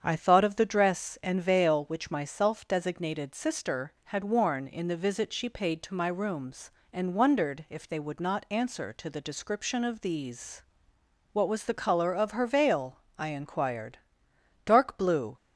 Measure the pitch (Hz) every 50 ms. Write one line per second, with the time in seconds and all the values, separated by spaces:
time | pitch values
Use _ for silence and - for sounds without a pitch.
0 | - 175 160 - - - 180 190 208 208 202 - 226 196 - 208 202 190 180 -
1 | - - - - - 185 180 190 170 180 185 185 180 160 156 147 147 - 165 160
2 | - - 165 147 143 143 - - 202 208 220 - - _ 190 180 170 185 175 -
3 | 175 156 156 151 143 139 - - - 311 311 - - - 143 127 131 156 _ _
4 | _ - - 202 190 202 226 240 214 170 143 131 135 135 - 165 170 175 175 165
5 | 180 202 190 226 220 - - - - 240 _ - 208 170 160 165 - - 196 180
6 | 170 175 180 180 208 208 180 147 131 127 131 - - - _ _ _ _ - 180
7 | 185 185 175 196 247 285 294 226 165 143 139 147 156 _ - 151 - _ 165 156
8 | 147 151 147 - 175 180 196 208 - _ 208 226 247 233 - - 135 98 - -
9 | - 160 - 147 - 151 143 - - - 208 202 - - - 247 240 240 233 220
10 | - 185 165 151 139 127 120 - - - - - _ _ _ _ _ _ _ _
11 | _ _ _ _ _ _ _ 208 196 170 220 214 - - 226 - - 220 180 170
12 | 170 180 180 185 214 208 214 226 247 233 285 285 302 277 180 143 131 131 - _
13 | _ _ _ - 156 156 151 139 143 - - 165 143 131 120 113 110 117 - -
14 | _ _ _ _ _ _ _ _ _ _ _ _ _ - 214 247 269 - - -
15 | 196 180 170 143 123 107 - _ _ _ _